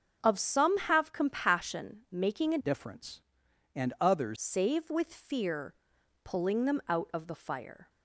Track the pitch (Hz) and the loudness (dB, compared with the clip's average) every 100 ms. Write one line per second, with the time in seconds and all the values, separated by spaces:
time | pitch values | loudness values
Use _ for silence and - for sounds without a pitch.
0 | _ _ 226 196 - 277 311 392 - 320 | _ _ 2 2 -2 2 4 2 4 2
1 | 311 - 285 - 208 175 - 165 101 208 | 2 -2 -2 2 2 2 0 -8 -10 -14
2 | _ 180 190 214 311 320 143 139 113 - | _ -2 -2 0 0 0 0 -2 -4 -14
3 | - - _ _ _ _ _ 143 127 - | -16 -18 _ _ _ _ _ -4 -4 2
4 | 175 180 113 110 - 190 196 320 311 311 | 2 4 0 -4 -4 0 0 0 -2 -4
5 | 330 - - 269 185 151 135 _ _ _ | -4 -8 -6 -4 -2 -4 -8 _ _ _
6 | _ _ - 190 180 220 254 285 - 170 | _ _ -6 -2 0 2 0 -2 0 -2
7 | - 165 170 156 - 135 104 - - _ | -2 -8 -8 -12 -8 -8 -8 -18 -20 _